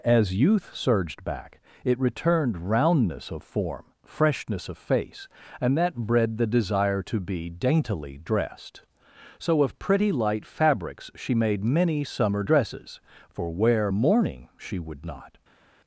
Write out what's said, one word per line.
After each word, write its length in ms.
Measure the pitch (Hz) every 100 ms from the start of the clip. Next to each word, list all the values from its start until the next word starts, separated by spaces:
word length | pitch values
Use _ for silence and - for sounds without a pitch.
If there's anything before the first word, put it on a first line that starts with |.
As 300 | 120 117 101
youth 420 | 92 160 214 -
surged 480 | - 139 107 85 -
back, 380 | 90 67 - - _ -
it 160 | 123 123
returned 680 | 127 - 170 170 139 90 90
roundness 640 | 110 156 165 101 67 -
of 120 | 80
form, 420 | - 110 87 69 - _
freshness 640 | - - 151 - - 98 -
of 100 | 87
face, 500 | - 127 - - - - - -
and 180 | 127 143
that 180 | 175
bred 420 | 131 107 120 113 110
the 100 | 113
desire 560 | 120 95 101 101 98
to 160 | 90 110
be 300 | 90 90 85
daintily 680 | 85 127 160 - 90 71 69
dressed. 640 | 80 107 80 - - - _ _ _ - - -
So 260 | - 160
of 140 | 135 -
pretty 320 | - 196 208
light 340 | 147 107 107
fabrics 680 | - - 156 120 78 71 -
she 200 | - -
made 280 | 117 110 101
many 400 | 110 151 175 151
summer 400 | 143 - 107 101
dresses, 600 | 101 151 113 - - - _ - -
for 220 | - 85
wear 400 | 82 113 113 104
mourning 600 | 98 131 233 143 64 65 _
she 220 | - 92
would 260 | 80 73
not. 340 | 80 69 - _ _ _ _ _